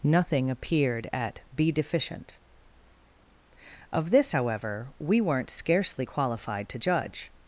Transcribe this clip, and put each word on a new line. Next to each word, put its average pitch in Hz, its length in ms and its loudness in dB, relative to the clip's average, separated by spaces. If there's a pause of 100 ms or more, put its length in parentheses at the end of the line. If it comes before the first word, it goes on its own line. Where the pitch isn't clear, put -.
Nothing 147 460 2
appeared 131 640 0
at 123 280 -4 (140)
be 156 160 2
deficient. - 680 -4 (1600)
Of 160 160 0
this, 269 240 6
however, 117 580 -2 (100)
we 190 220 2
weren't 143 280 0
scarcely - 560 0
qualified 117 680 -2
to - 80 -8
judge. - 560 -4 (160)